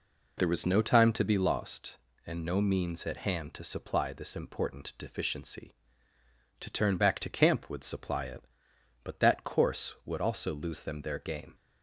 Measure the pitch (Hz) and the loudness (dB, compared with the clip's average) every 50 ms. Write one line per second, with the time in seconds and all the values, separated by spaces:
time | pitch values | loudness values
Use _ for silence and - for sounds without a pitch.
0 | _ _ _ _ _ _ _ - 92 82 87 - - 92 90 107 110 - - 117 | _ _ _ _ _ _ _ 2 2 2 4 2 2 2 2 2 4 6 6 8
1 | 113 117 107 - 104 95 107 95 92 87 71 60 - - - - - - - _ | 8 6 4 2 2 2 2 4 4 2 2 0 -2 -4 -6 -6 -6 -10 -12 _
2 | _ _ _ _ _ - 82 85 82 80 90 98 104 101 98 95 87 87 85 - | _ _ _ _ _ -6 -6 -4 -2 0 0 2 2 4 2 2 0 0 -2 -4
3 | - 82 76 - - 104 92 85 76 76 - - 87 - - - - - - 87 | -4 -4 -6 -4 -2 -2 -2 -2 -4 -8 -8 -6 -4 -2 -2 -2 -4 0 0 0
4 | 73 67 69 - 78 - - 87 78 - - - 73 - - 69 - - - - | 0 0 -6 -4 -4 -4 -2 -4 -6 -8 -2 -2 -2 -2 -2 -6 -10 -10 -10 -10
5 | - 71 - - 82 - - 71 76 - - - - - _ _ _ _ _ _ | -12 -8 -6 -4 -4 -4 -4 -4 -4 -6 -6 -6 -8 -16 _ _ _ _ _ _
6 | _ _ _ _ _ _ _ _ _ _ _ _ - - - - 107 101 95 87 | _ _ _ _ _ _ _ _ _ _ _ _ -12 -8 0 2 2 2 4 4
7 | 104 98 - - - - - - 151 170 156 - - - 73 69 - - - - | 4 2 2 0 -8 -8 2 4 4 4 4 2 -4 -8 -8 -6 -4 -4 -6 -6
8 | - - 76 69 69 65 64 - - _ _ _ _ _ _ _ _ _ _ _ | -4 -4 -2 -2 -2 -6 -8 -12 -14 _ _ _ _ _ _ _ _ _ _ _
9 | _ - - _ - 113 - - _ - - - - 76 71 - - - - _ | _ -10 -2 _ 4 4 4 2 _ -2 2 2 2 2 2 0 -2 -2 -2 _
10 | _ 87 85 80 90 107 104 - - 92 76 73 78 82 80 - - 82 76 76 | _ -6 -4 0 0 -2 0 0 -2 -2 -2 -2 -4 -4 -4 -4 -4 -6 -6 -6
11 | 73 76 73 73 _ - 78 73 71 73 73 _ _ _ _ _ | -4 -6 -6 -6 _ -6 -6 -6 -8 -14 -20 _ _ _ _ _